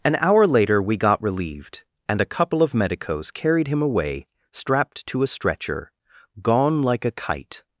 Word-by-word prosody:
An 150 +2 +3
hour 205 +7 +6
later 105 - +4
we 110 +3 -1
got 105 +1 +3
relieved 90 -9 -6 0.3
and 105 +1 0
a 105 - +3
couple 165 - +1
of 160 - +1
medicos 90 -7 -2
carried 160 -1 0
him 150 +1 -1
away 75 - -2 0.3
strapped - - -1
to 130 - -4
a 135 - +3
stretcher - - -3 0.5
gone 135 +8 +3
like 125 -2 0
a 120 - 0
kite. 75 -10 -7
115 Hz, 170 wpm, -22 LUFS, 95-150 Hz, 0.5 s, hour